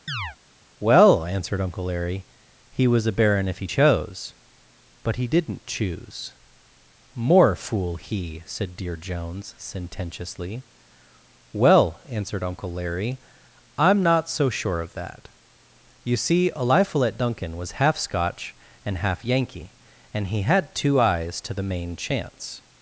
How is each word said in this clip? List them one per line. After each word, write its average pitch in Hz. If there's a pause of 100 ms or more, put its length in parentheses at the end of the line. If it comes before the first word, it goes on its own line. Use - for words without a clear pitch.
(800)
"Well," 120
answered 92
Uncle 92
Larry, 90 (480)
"he 131
was 120
a 110
baron 101
if 92
he 98
chose. 117 (680)
But 113
he 123
didn't 143
choose." - (800)
"More 127
fool 90
he!" 85
said 90
Dear 87
Jones, 87
sententiously. 90 (920)
"Well," 117
answered 104
Uncle 90
Larry, 90 (560)
"I'm 190
not 165
so 139
sure 90
of 85
that. - (760)
You 120
see, 180
Eliphalet 127
Duncan 113
was 87
half 147
Scotch - (300)
and 98
half 92
Yankee, 117 (420)
and 104
he 104
had 151
two 139
eyes 87
to 101
the 95
main 87
chance. - (180)